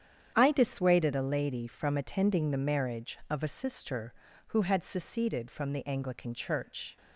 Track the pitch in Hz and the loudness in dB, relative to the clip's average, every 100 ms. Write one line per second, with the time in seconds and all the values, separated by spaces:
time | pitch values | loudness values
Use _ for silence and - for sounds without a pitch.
0 | _ _ _ - 269 285 240 - 180 180 | _ _ _ 4 4 6 2 4 4 6
1 | 156 143 135 143 147 127 117 - 147 143 | 4 0 0 0 0 -2 -6 -4 -2 -2
2 | - - 196 190 151 139 143 147 131 117 | -2 0 2 2 0 0 0 0 0 -4
3 | 117 - - 147 151 - 262 - - 123 | -8 -14 -6 -4 -4 -4 -4 -6 -6 -6
4 | 113 - - - _ 220 180 190 - 185 | -6 -14 -20 -20 _ 0 4 2 2 -2
5 | - - 233 139 117 - 139 143 - 135 | -2 0 0 -2 -6 -6 -4 -4 -2 -4
6 | 131 123 120 120 - 147 - - - - | -4 -6 -8 -8 -4 -4 -4 -12 -12 -16
7 | - | -20